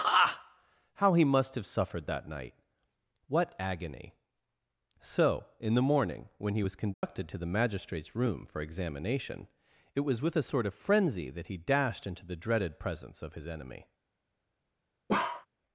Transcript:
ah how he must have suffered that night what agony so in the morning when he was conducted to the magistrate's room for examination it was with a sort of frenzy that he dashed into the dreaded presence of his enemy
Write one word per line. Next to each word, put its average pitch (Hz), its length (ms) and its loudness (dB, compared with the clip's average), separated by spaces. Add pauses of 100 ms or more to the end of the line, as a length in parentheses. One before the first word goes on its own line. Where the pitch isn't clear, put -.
ah - 440 4 (480)
how 196 180 4
he 170 100 8
must 135 320 4
have 104 100 -2
suffered 90 420 -2
that 69 200 -4
night 67 280 -8 (720)
what 165 320 0
agony 87 560 -6 (840)
so 127 460 2 (140)
in 113 160 2
the 127 120 4
morning 98 500 2
when 101 180 0
he 107 80 2
was 98 160 0
conducted 98 520 -4
to 90 100 -8
the 85 140 -2
magistrate's 101 640 -2
room 110 320 -2
for 78 140 -8
examination 80 880 -4 (460)
it 139 60 0
was 131 220 0
with 160 140 0
a 147 60 2
sort 120 240 0
of 98 80 -2
frenzy 127 560 2
that 82 180 -10
he 95 80 -6
dashed 131 500 0
into 90 180 -8
the 87 120 -6
dreaded 98 420 0
presence 78 440 -6
of 78 120 -10
his 76 120 -10
enemy 65 420 -10 (1900)